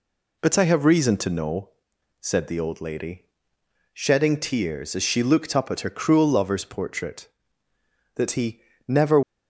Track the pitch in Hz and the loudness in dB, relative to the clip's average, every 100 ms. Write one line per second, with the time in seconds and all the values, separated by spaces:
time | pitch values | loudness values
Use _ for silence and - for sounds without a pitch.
0 | _ _ _ _ 160 202 175 165 147 175 | _ _ _ _ 0 2 4 4 4 4
1 | 123 98 - 85 78 87 98 _ _ _ | 4 2 0 -2 -2 -4 -8 _ _ _
2 | _ _ - 95 78 85 80 80 80 78 | _ _ -2 -2 -2 -4 -4 -6 -8 -8
3 | 82 87 _ _ _ _ _ _ _ - | -10 -12 _ _ _ _ _ _ _ -8
4 | - 139 156 147 - 123 87 73 73 95 | 0 2 2 0 -2 -2 -2 -4 -6 -6
5 | - 120 120 156 - 139 - 92 98 - | -2 -2 2 2 2 -4 -2 -6 -6 -4
6 | - 156 156 117 95 98 - - 92 - | 2 4 4 2 0 -4 -4 -8 -8 -8
7 | 87 - - _ _ _ _ _ _ _ | -10 -12 -20 _ _ _ _ _ _ _
8 | _ - 123 - 117 - _ _ - 139 | _ -4 -4 -2 -4 -6 _ _ -2 0
9 | 151 151 131 _ | 4 4 2 _